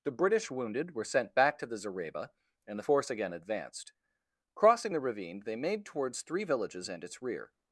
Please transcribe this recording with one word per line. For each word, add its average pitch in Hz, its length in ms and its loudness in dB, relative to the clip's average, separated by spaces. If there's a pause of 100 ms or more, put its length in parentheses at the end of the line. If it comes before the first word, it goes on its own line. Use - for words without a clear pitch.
The 143 80 -2
British 196 380 2
wounded 127 460 -4
were 110 80 -2
sent - 320 0
back 139 240 6
to 147 60 -6
the 117 120 -8
zareba, 92 540 -6 (340)
and 104 140 -6
the 104 40 -8
force 143 260 4
again 104 240 -2
advanced. 85 600 -8 (600)
Crossing 220 400 6
the 160 80 0
ravine 101 460 -4
they 110 100 -4
made 196 300 -4
towards 131 360 -4
three 185 220 -4
villages 98 440 -2
and 87 160 -8
its - 180 -14
rear. 95 300 -6 (200)